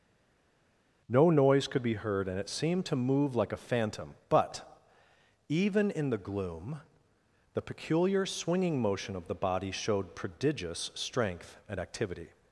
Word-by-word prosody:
No 135 +10 +7
noise 135 -3 +6
could 135 0 -1
be 115 -2 0
heard 100 -2 -2
and 95 0 -3
it 100 - -5
seemed 175 +4 0
to 155 - -1
move 135 +1 +2
like 105 -4 +1
a - - -2
phantom; 105 - -3
but, - - +1 0.7
even 205 +6 +3
in 155 -7 -2
the 110 - 0
gloom, 100 - -7 0.7
the - - -2
peculiar 185 +4 +1
swinging 180 -5 0
motion 100 -3 -1
of 90 - -10
the - - -4
body 95 0 -2
showed 95 -1 -2
prodigious 95 - -3
strength 85 -2 -3
and - - -6
activity. - - -6
125 Hz, 145 wpm, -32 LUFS, 100-155 Hz, 0.7 s, No